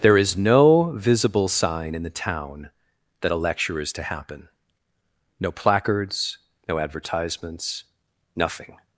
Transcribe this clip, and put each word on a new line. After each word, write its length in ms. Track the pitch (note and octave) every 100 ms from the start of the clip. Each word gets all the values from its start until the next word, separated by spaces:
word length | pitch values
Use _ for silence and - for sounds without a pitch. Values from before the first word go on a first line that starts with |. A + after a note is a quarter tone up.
There 160 | G#2+ G2+
is 180 | G2
no 580 | F#2 G#2 B2+ D3+ D#3+ E3+
visible 520 | A#2+ G#2+ A#2 A2+ G2+ F#2+
sign 460 | - F2+ D#2+ D#2+
in 80 | E2
the 160 | E2 -
town 540 | - E2 C#2+ D2 D2 _ _ _ _ _
that 100 | F2+
a 40 |
lecture 440 | E2 E2 E2 - D#2+
is 140 | D2+
to 100 | -
happen, 440 | D#2+ D#2 - D2 - _ _ _ _ _ _ _ _ _
no 120 | F#2
placards, 880 | - A2 G2+ - G2+ G2+ - - - _ _ -
no 100 | D#2+
advertisements, 1040 | D2+ D#2 - E2 E2+ - E2+ E2 - - - _ _ _ _ -
nothing. 420 | E2 - - - _